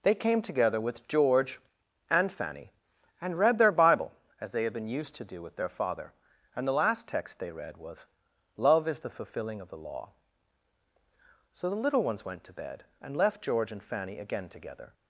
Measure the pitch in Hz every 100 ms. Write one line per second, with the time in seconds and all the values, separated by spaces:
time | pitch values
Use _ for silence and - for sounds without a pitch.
0 | 190 214 226 226 220 135 113 110 113 117
1 | - 151 139 127 131 - _ _ _ _
2 | _ 165 196 - 80 71 - _ _ _
3 | _ _ 180 170 214 226 220 165 165 151
4 | - - _ _ 104 117 113 113 110 131
5 | 151 - 101 90 85 - 90 - 95 82
6 | 78 _ _ _ _ - 131 139 185 226
7 | - 95 - - 87 80 78 80 80 80
8 | - _ _ _ _ - 127 160 156 139
9 | 120 - 104 117 110 107 87 82 78 67
10 | - _ _ _ _ _ _ _ _ _
11 | _ _ _ _ _ - 180 196 277 285
12 | 143 104 95 92 - 90 71 65 - _
13 | - 143 202 - - 117 110 104 - 110
14 | 95 101 104 107 90 82 78 69 - _